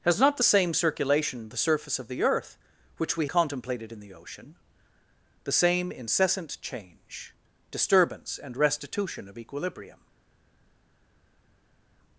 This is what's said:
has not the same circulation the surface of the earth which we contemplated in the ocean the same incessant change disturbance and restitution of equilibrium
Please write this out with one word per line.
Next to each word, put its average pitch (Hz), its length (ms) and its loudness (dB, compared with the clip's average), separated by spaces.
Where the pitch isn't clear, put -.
has 170 180 2
not 285 180 4
the 247 60 0
same 185 320 4
circulation 143 760 0
the - 60 -10
surface - 420 0
of 117 100 -8
the 131 140 -4
earth 226 340 -2
which - 200 -2
we 151 120 0
contemplated 127 680 -2
in 107 80 -12
the 101 120 -14
ocean 107 440 -16
the 135 80 -2
same 180 380 2
incessant 170 720 0
change - 720 -12
disturbance 135 680 2
and 127 180 -10
restitution 143 720 0
of 98 80 -14
equilibrium 117 640 -8